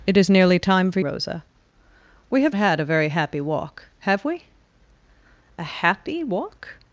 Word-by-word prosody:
"It 195 +1 +3
is 200 -1 +5
nearly 185 -2 +6
time 185 0 +2
for 190 - -2
Rosa. - - -5 0.9
We 265 +1 +2
have 310 -4 +1
had 200 -6 +2
a 155 - -1
very 155 -1 +1
happy 150 -2 -2
walk, 150 +1 -6 0.2
have 195 0 0
we?" 330 +4 -5 1.1
"A - - -9
happy 335 -2 -2
walk? 280 - -7
190 Hz, 155 wpm, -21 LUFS, 160-210 Hz, 1.1 s, nearly